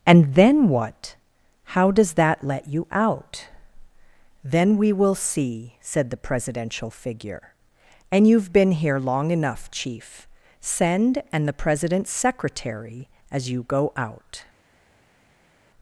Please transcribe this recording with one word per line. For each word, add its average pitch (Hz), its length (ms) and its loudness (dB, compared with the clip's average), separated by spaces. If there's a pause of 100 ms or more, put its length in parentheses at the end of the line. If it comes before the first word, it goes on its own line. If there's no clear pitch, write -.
"And 165 300 6
then 240 340 6
what? 117 460 -4 (480)
How 185 280 2
does 196 220 2
that 160 300 2
let 139 240 -6
you 151 240 -4
out?" 196 560 -4 (960)
"Then 180 340 2
we 208 140 2
will 196 240 2
see," 120 640 -6
said 139 280 -4
the 123 80 -8
presidential 117 720 -6
figure. 110 600 -12 (600)
"And 202 160 6
you've 214 260 4
been 190 180 6
here 151 280 0
long 135 320 -2
enough, 151 380 -4
Chief. - 580 -14 (320)
Send 214 600 0 (100)
and 151 160 -2
the 143 40 -2
President's 165 600 -2
secretary 117 960 -6 (220)
as 131 200 -6
you 123 140 -4
go 139 320 -2
out." - 480 -10 (1400)